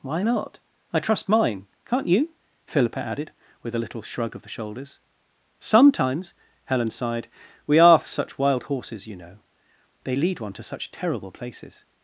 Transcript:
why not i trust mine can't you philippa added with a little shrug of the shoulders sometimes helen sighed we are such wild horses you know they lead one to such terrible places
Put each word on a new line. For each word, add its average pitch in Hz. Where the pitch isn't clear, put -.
why 156
not 226
i 160
trust -
mine 131
can't -
you 233
philippa 131
added 131
with 113
a 117
little 117
shrug -
of 101
the -
shoulders 110
sometimes 185
helen 120
sighed 117
we 151
are 170
such -
wild 135
horses 120
you 107
know 90
they 127
lead 170
one 104
to 110
such -
terrible 107
places -